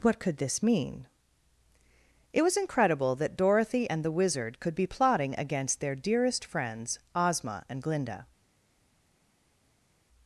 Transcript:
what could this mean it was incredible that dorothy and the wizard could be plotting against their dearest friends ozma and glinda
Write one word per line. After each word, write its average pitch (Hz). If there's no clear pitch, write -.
what 226
could 160
this -
mean 147
it 302
was 359
incredible 160
that 151
dorothy 214
and 156
the 160
wizard 151
could 165
be 185
plotting 185
against 135
their 139
dearest 233
friends 113
ozma 170
and 127
glinda 123